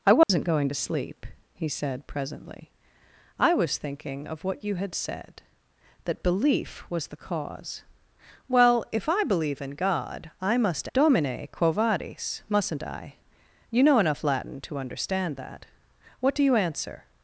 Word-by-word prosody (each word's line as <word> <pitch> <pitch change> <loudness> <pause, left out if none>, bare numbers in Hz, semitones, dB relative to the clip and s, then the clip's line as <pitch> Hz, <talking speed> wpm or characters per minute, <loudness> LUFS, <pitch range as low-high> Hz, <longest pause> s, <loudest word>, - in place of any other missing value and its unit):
"I - - +10
wasn't 195 - +6
going 155 -5 +2
to 140 - -3
sleep," - - -4 0.3
he 160 - -4
said, 140 -2 -4
presently. 140 0 -8 0.7
"I 340 - +5
was 170 - +2
thinking 140 -1 -7
of 160 0 -9
what 190 +1 -3
you 205 0 -1
had 190 -1 -4
said, - - -6 0.6
that - - -3
belief 200 +11 +1
was 170 -4 -3
the 150 - -15
cause. 160 -5 -6 0.7
Well 245 -2 +6
if 220 +4 -2
I 370 +7 +3
believe 155 - 0
in 140 0 -7
God, 175 -2 -2
I 205 +6 +2
must 205 - 0
'Domine 245 - +3
quo 165 -1 +3
vadis?' 215 +3 -1
mustn't 205 -1 0
I? - - -9 0.5
You 245 +3 +4
know 290 -4 +7
enough 155 -9 +2
Latin 135 -1 -1
to 145 -1 -7
understand 165 +5 -3
that. 130 - -12 0.5
What 265 +2 +3
do 290 - +1
you 270 -3 +5
answer?" 175 -8 -2
175 Hz, 155 wpm, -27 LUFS, 145-225 Hz, 0.7 s, I